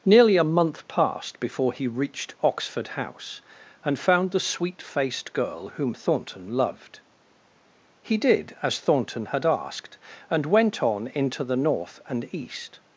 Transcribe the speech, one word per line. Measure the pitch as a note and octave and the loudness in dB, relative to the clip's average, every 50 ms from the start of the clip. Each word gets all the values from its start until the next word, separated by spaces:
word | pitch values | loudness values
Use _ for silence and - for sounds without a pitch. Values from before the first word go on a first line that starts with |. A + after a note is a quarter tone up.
| _ | _
Nearly | G3 G3+ A#3 A#3+ A3 G3 | 8 8 8 8 8 6
a | F3 E3 | 4 4
month | D#3 E3 F3 E3+ D#3+ D3+ - - | 4 4 2 2 2 0 -6 -16
passed | - - - D#3 G#2+ - - - - - _ | -6 0 2 2 2 0 -6 -12 -14 -8 _
before | B2+ A2+ - - C3 B2 - | -6 -6 -2 0 0 0 0
he | - C3+ | -2 -6
reached | B2 A2+ B2 C#3 C3+ - - - - - _ | -4 -2 -2 -4 -4 -6 -12 -12 -12 -6 _
Oxford | - C#3 - - - - - A#2 A2+ - | 0 0 0 0 -10 -6 -6 -6 -6 -6
House | - D3 A#2+ D2 - - - - - - _ - - - - - - _ - | -6 -8 -8 -8 -10 -14 -16 -14 -16 -16 _ -20 -20 -20 -20 -20 -20 _ -4
and | D3 C#3+ - | -2 -2 0
found | - - F3+ F3 F#3 F#3 | 2 4 4 4 2 0
the | F#3+ F#3 | -2 -2
sweet | - - - - E3+ F3+ F3 - | -2 -2 -4 -4 -4 -6 -6 -10
faced | - - - D3 C3+ C3 - - - - - | -20 -6 -2 -2 -2 -2 -4 -8 -12 -6 -2
girl | C#3 A#2+ F2+ D#2 E2 F#2 G#2 | -2 -2 -2 -4 -8 -12 -12
whom | - - C#3+ B2 | -6 -4 -4 -4
Thornton | - - - - D#3 A2+ - - - G2 F2 F#2+ A#2 | -4 -2 0 0 0 0 -2 -8 -16 -14 -10 -6 -2
loved. | B2+ B2 F#2 - - - - - - _ _ _ _ _ _ _ _ _ _ _ _ _ _ _ _ _ _ _ _ | -2 -2 -2 -4 -10 -20 -20 -20 -20 _ _ _ _ _ _ _ _ _ _ _ _ _ _ _ _ _ _ _ _
He | _ - A3 | _ -2 -2
did | G#3+ C#4 C4+ G#3 - - - - - | 2 4 4 4 4 2 -8 -10 -4
as | - C3 - - | -2 -2 -2 0
Thornton | - - D#3 C3+ A2 - - A#2+ A2 | 2 2 2 2 2 -2 -6 -8 -6
had | - - C#3+ - | -4 -4 0 0
asked, | E3 C#3+ F#2 C#2 C#2 - - - - - _ - - - - - _ | 0 0 0 -4 -10 -10 -12 -14 -16 -20 _ -20 -20 -20 -20 -6 _
and | E3 D#3 C#3 | -2 -2 0
went | D3 F#3+ A3 A3+ G#3+ - - D3 | 2 4 4 4 2 0 0 0
on | A#2+ G#2+ G2+ A2 | 0 0 -2 -6
into | B2+ - D3 C#3 C3 - - C3+ | -6 -2 -2 -2 -2 -2 -4 -4
the | A#2+ B2+ | -2 0
north | B2+ C#3+ D#3 C3+ F2 E2+ - - - - | 0 2 0 0 0 -4 -8 -14 -20 -10
and | - B2+ A#2+ B2 B2+ | -6 -6 -6 -6 -6
east. | - E3 - - - - - - - - _ _ _ | -8 -8 -8 -10 -12 -14 -14 -16 -18 -20 _ _ _